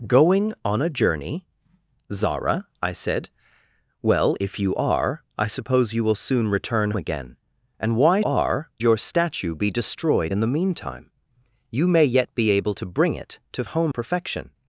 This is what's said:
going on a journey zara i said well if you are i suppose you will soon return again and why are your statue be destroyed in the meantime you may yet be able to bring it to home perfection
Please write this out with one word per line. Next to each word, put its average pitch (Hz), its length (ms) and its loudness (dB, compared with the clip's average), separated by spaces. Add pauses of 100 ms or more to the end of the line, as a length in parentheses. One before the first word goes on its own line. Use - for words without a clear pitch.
going 185 460 4 (120)
on 107 160 0
a 165 80 0
journey 90 560 0 (640)
zara 95 560 -2 (140)
i 90 120 -2
said 90 360 -4 (720)
well 107 380 2
if 98 200 -6
you 98 160 0
are 110 480 -2 (140)
i 107 100 0
suppose 120 460 0
you 113 100 -2
will 110 120 2
soon 120 320 0
return 104 480 0
again 76 420 -6 (420)
and 113 180 0
why 170 260 4
are 110 480 0 (120)
your 113 140 4
statue 160 580 -2
be 104 160 -2
destroyed 101 640 0
in 98 80 0
the 113 80 0
meantime 135 640 -4 (600)
you 147 160 0
may 165 180 6
yet 123 300 0
be 110 160 2
able 98 240 2
to - 100 -6
bring 120 300 0
it - 240 -12 (120)
to 123 120 -6
home 160 300 -2
perfection 123 640 -6 (180)